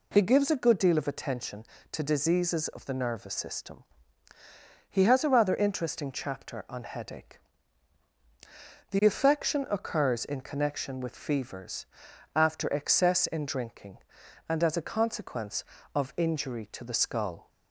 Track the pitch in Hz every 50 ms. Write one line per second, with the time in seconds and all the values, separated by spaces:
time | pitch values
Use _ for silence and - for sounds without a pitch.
0 | _ _ - 202 185 185 247 277 277 - 311 254 - 240 220 - - 180 170 151
1 | 143 151 - - - 147 127 127 - - - 104 110 - - - - _ - -
2 | 147 139 151 139 - 165 175 180 175 170 - 160 151 - - - - - 131 131
3 | 127 120 117 110 - 101 - - - - - - - - - - 131 _ _ _
4 | - _ _ _ _ - - - - - - - - - - _ _ _ - 196
5 | 185 214 254 262 - 294 262 240 214 185 185 - 202 202 190 - 170 160 - -
6 | 151 139 - - - 147 135 - - - - 110 - - 123 123 120 - - 123
7 | 110 - - - - _ - _ _ _ _ _ _ _ _ _ _ _ _ _
8 | _ _ _ _ _ _ _ _ - - - - - - - - _ _ - 196
9 | 208 208 202 - - 269 294 294 - - - 285 269 - 214 185 - - - 160
10 | 147 131 120 113 - - 147 131 - - - 143 147 147 143 - - - 131 131
11 | 127 120 - - - - 147 139 123 - - 95 95 - - - - _ _ -
12 | - - - - - _ _ 160 156 160 - - - - - 147 - - - -
13 | 185 175 180 - - - - 156 147 135 - 135 120 117 _ - - 101 92 -
14 | _ _ - - - - - - _ - 160 156 165 160 - 170 156 - - 220
15 | 226 226 - - 190 - - 120 107 104 - - - - - - - _ _ 147
16 | 135 - - - 170 165 160 147 - 135 120 117 107 - - - 123 117 117 -
17 | - - - 117 107 95 85 - - _ _ _ _ _